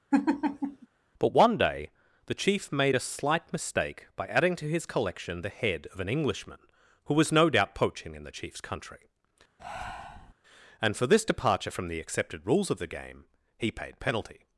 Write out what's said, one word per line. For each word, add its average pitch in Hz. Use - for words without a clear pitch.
But 117
one 196
day 76
the 117
Chief -
made 139
a -
slight -
mistake -
by -
adding 160
to 151
his 165
collection 90
the 98
head 95
of 92
an 90
Englishman 117
(who 143
was 156
no 156
doubt 104
poaching 87
in 73
the 71
Chief's -
country) -
and 107
for 123
this 202
departure -
from 90
the 82
accepted 78
rules 180
of 117
the 87
game, 67
he 113
paid -
penalty. -